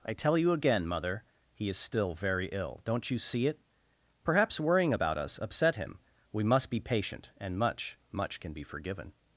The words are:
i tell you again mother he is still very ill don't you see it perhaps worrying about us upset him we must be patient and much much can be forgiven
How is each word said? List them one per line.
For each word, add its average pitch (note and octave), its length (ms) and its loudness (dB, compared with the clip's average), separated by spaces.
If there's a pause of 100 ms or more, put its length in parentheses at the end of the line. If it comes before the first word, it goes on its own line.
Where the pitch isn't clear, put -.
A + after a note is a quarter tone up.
i A2+ 80 -2
tell D3+ 240 2
you E3+ 140 4
again C3 360 4
mother F2 360 -2 (300)
he G#2 160 -2
is F#2+ 80 -2
still G2 360 0
very F#2+ 340 0
ill F2 380 -6
don't A2+ 260 -2
you B2 80 -2
see B2 280 0
it D#3 120 -2 (640)
perhaps G3 360 2
worrying E3 340 4
about D#2+ 260 2
us D2 220 -4
upset - 360 2
him D#2+ 240 -8 (320)
we G#2+ 120 0
must B2 260 4
be A#2 100 -2
patient - 580 -4
and F#2+ 200 -6
much - 400 -2 (140)
much G2 280 -4
can D#2+ 140 -8
be D2+ 100 -10
forgiven D#2+ 500 -8 (220)